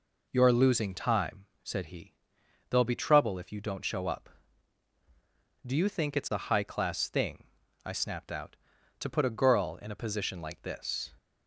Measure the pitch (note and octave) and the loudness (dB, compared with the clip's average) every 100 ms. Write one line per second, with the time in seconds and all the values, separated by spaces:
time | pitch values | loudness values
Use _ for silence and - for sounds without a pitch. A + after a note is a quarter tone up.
0 | _ _ _ B2 B2+ A#2+ C3 A#2+ G2+ F#2 | _ _ _ 4 6 8 6 4 -2 -2
1 | - A2 - F#2+ - _ - G#2 D#2+ F2 | 0 0 0 -8 -20 _ -6 -6 -6 -12
2 | F#2+ _ _ _ _ _ _ B2 A#2 A#2 | -16 _ _ _ _ _ _ 2 2 -2
3 | - D3+ A#2+ F#2 F2 G#2 G2+ F#2+ - G2+ | 6 6 6 -4 -6 -8 -6 -6 -4 -4
4 | F#2 - - - _ _ _ _ _ _ | -2 -4 -10 -20 _ _ _ _ _ _
5 | _ - _ _ _ _ A#2+ C#3 G3 - | _ -20 _ _ _ _ -4 0 0 0
6 | D3 C#3 - G2+ - G#2+ G#2 - F2+ - | -2 -2 -2 -6 0 0 0 -4 -4 -4
7 | - C#3+ G2 D2+ - _ _ _ - G2 | -4 -2 -2 -6 -20 _ _ _ -10 -6
8 | - F2 - D#2+ D2+ _ _ _ _ _ | -6 -6 -6 -8 -8 _ _ _ _ _
9 | C3 - C3 A2 C3 A2+ E2+ E2+ G#2+ G#2 | -4 0 0 2 4 4 2 -6 -10 -6
10 | A2+ G#2 - F2+ D#2 - F#2 - - - | -4 -4 -6 -6 -10 -8 -8 -8 -8 -8
11 | - - _ _ | -8 -16 _ _